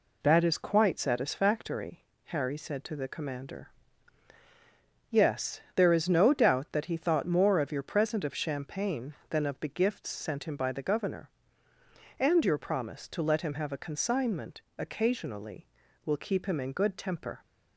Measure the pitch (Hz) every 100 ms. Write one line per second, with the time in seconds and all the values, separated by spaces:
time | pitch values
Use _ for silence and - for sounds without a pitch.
0 | _ _ 143 165 165 156 - 208 214 -
1 | 147 123 139 - 196 220 - 120 95 165
2 | _ _ - 160 127 147 - 139 - 147
3 | 135 - 143 127 135 135 135 _ _ _
4 | _ _ _ - _ _ _ _ _ _
5 | _ 220 160 110 - - - - 180 170
6 | 175 170 220 294 214 131 143 151 147 165
7 | - 156 - 175 202 185 143 143 - 208
8 | 220 214 151 - - 143 139 190 202 135
9 | 131 - _ 156 147 135 147 - 190 -
10 | - - - 143 - 143 131 131 135 220
11 | 185 95 - _ _ _ _ _ _ -
12 | - - 269 349 233 147 - 147 113 -
13 | - - 156 151 165 143 147 143 - 147
14 | - 262 254 170 113 - _ - 160 -
15 | 226 247 143 104 104 92 _ _ _ _
16 | - 147 - 190 190 160 131 135 208 -
17 | 196 175 120 - _ _ _